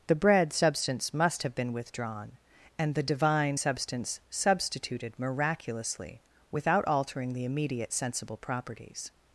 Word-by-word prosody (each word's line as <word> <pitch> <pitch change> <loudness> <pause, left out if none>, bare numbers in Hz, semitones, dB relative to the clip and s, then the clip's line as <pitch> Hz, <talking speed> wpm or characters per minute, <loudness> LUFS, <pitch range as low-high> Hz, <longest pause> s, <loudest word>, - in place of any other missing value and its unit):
The 165 - +6
bread 185 -2 +6
substance 140 -6 +2
must 165 +2 +2
have 140 -4 -4
been 125 -1 -2
withdrawn, 115 -2 -7 0.4
and 155 -2 0
the 150 - +1
divine 150 0 +3
substance 130 -4 -2
substituted 135 - 0
miraculously 130 -3 -3 0.3
without 165 +6 +2
altering 135 -3 0
the 125 0 -5
immediate 130 -3 -3
sensible 125 -4 -2
properties. 125 -3 -8
135 Hz, 120 wpm, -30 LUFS, 125-155 Hz, 0.4 s, The